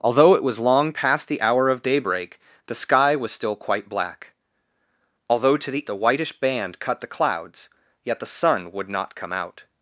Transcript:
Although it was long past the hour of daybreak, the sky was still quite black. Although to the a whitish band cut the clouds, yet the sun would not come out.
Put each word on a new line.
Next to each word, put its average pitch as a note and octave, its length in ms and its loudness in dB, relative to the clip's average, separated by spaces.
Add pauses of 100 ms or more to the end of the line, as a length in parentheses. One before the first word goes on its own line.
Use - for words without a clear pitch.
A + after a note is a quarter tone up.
Although C#3 300 8
it - 100 2
was A#2 160 -2
long C3 320 2
past D3 360 -2
the D3+ 140 -4
hour B2 280 2
of B2+ 140 -2
daybreak, G2+ 560 -4 (260)
the A#2 100 -6
sky C#3+ 400 2
was A#2+ 160 -4
still G#2+ 280 -4
quite G2+ 320 -4
black. F2+ 420 -6 (1000)
Although B2 280 4
to D3 140 -6
the C#3+ 180 -6
a G#2 60 -4
whitish B2 380 0
band A#2 480 -4
cut - 180 -4
the - 80 -12
clouds, F2+ 640 -4 (340)
yet A#2 160 -4
the A#2 80 -10
sun F#2+ 460 -2
would G2 160 -6
not F#2+ 260 -6
come F2 180 -10
out. F2+ 300 -8 (180)